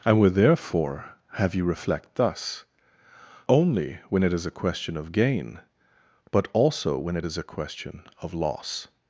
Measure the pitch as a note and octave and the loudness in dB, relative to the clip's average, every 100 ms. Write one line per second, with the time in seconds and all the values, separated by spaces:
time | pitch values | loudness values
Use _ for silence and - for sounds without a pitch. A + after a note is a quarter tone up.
0 | A2+ A2 G2 F#2 A#2 E3 - F2 D2 C#2+ | 4 6 6 6 4 4 0 -2 -2 -6
1 | - - _ - F#2+ F#2 F2 E2 - D#2 | -12 -20 _ -2 0 0 -2 -2 -4 -4
2 | _ - A#2+ - - - - _ _ _ | _ -2 -2 -2 -12 -14 -18 _ _ _
3 | _ - - - - C3+ F3 G#2+ C#2 E2+ | _ -20 -20 -14 4 4 6 2 -2 -8
4 | - G2 F#2 F2 E2+ - F#2 E2+ - E2 | -2 2 2 0 -4 -4 -4 -4 -8 -8
5 | D#2+ E2+ B2 B2+ A#1 - _ _ _ _ | -4 0 2 0 -6 -14 _ _ _ _
6 | _ _ _ G2+ - G#2+ D3 - - C2+ | _ _ _ 0 2 2 2 2 -4 -2
7 | E2 E2+ D#2+ E2 - - D2 - D#2 E2+ | -2 -4 -4 -8 -10 -8 -8 -10 -14 -16
8 | - _ E2 E2 D#2 - - - - _ | -20 _ -10 -4 -4 -4 -10 -12 -14 _